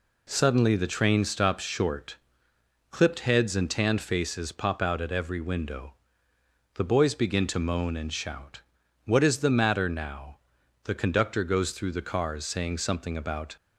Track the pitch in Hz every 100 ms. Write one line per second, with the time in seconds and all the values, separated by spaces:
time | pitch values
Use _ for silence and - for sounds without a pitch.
0 | _ _ - - 139 123 113 104 90 -
1 | 107 107 101 - 98 92 - - 90 71
2 | - - _ _ _ _ _ _ _ -
3 | 165 165 127 120 113 98 85 - 107 107
4 | - 92 82 - 82 - 101 95 90 82
5 | 82 90 85 90 82 90 76 67 67 _
6 | _ _ _ _ _ _ _ - 90 123
7 | 147 - 110 98 92 90 85 87 87 82
8 | 80 76 - 71 69 - _ _ _ _
9 | - 120 151 139 143 120 110 101 92 80
10 | 73 71 71 - _ _ _ _ - 98
11 | 95 92 113 110 87 95 90 - 98 85
12 | - 92 82 78 - 92 85 85 - 90
13 | 87 80 78 76 78 - _